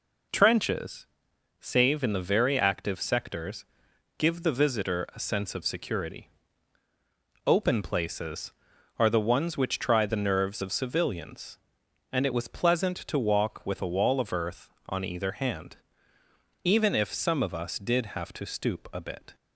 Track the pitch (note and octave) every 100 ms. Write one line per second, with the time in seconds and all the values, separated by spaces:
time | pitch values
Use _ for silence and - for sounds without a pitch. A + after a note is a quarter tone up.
0 | _ _ _ - G#3+ A#3 - - - -
1 | - _ _ _ _ _ - B2+ B2+ D3+
2 | B2 G2 F2+ G2+ B2+ C3+ G2 F#2+ - F#2
3 | - B2 - E2+ E2 - - _ _ _
4 | _ _ D#3 E3+ E3+ B2 D3 A#2+ F#2+ F2
5 | - - - G#2 G2+ - - F#2 - G#2+
6 | E2 - - _ _ _ _ _ _ _
7 | _ _ _ _ - F#3 - A#2 - F#2
8 | E2+ - E2 D#2 - _ _ _ _ -
9 | A2 A2+ G#2+ B2+ E3+ C#3+ B2+ - - A2+
10 | G#2+ G#2+ G2+ F#2+ G2 G2 F#2+ - B2 D3+
11 | D#3+ F2+ B1 - - - _ _ _ _
12 | _ B2+ C3+ A#2+ - - F3 F3 F#3 F3+
13 | - D3 G#2+ G#2 G#2+ - - G2 F2+ F2+
14 | A2 C3+ A2+ F2+ E2+ - - _ - F#2+
15 | F#2+ F2 F#2+ - C3 E2 F2 - _ _
16 | _ _ _ _ _ _ F3 A3 G#3 B2
17 | G#2 - - D#3+ F#2+ E2+ F2 - G2+ B2
18 | G#2+ F2+ E2+ - G2+ - B2 F#2 - F2+
19 | E2 - - - _